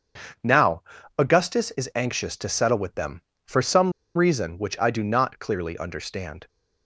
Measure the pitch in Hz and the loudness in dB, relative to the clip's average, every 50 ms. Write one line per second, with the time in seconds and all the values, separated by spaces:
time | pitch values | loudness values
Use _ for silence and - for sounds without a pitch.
0 | _ _ _ - - - - _ - 120 131 151 135 95 82 - _ - - - | _ _ _ -18 -18 -18 -16 _ 2 4 6 6 6 4 2 -2 _ -20 -20 -20
1 | - - _ - 143 - 160 180 175 - - 240 226 - - - 123 - _ 120 | -20 -6 _ 0 4 6 6 4 4 2 -2 -2 -2 -2 -6 -6 -6 -4 _ -4
2 | 123 123 - - 104 87 - - - 101 - - 123 117 123 101 98 87 _ - | -2 -2 -4 -4 -6 -6 -6 -8 -6 -6 0 0 2 2 2 2 0 -4 _ -6
3 | 80 73 73 87 _ _ _ _ _ - - 131 127 - - 185 185 185 175 _ | -6 -6 -8 -12 _ _ _ _ _ 0 0 0 0 4 4 4 4 4 -2 _
4 | _ _ _ 170 175 180 156 120 92 82 85 90 104 95 - - 113 120 110 113 | _ _ _ 2 2 4 2 0 -4 -6 -4 -6 -6 -6 -2 -2 -2 -2 0 -2
5 | 107 104 110 127 131 - - _ - - 107 90 85 82 - - 80 90 82 78 | -2 0 0 0 0 -2 -4 _ -6 -4 -4 -4 -4 -6 -6 -8 -8 -8 -8 -10
6 | - - - 98 92 80 76 82 - _ _ _ _ _ _ _ _ | -12 -10 -10 -10 -10 -10 -12 -16 -18 _ _ _ _ _ _ _ _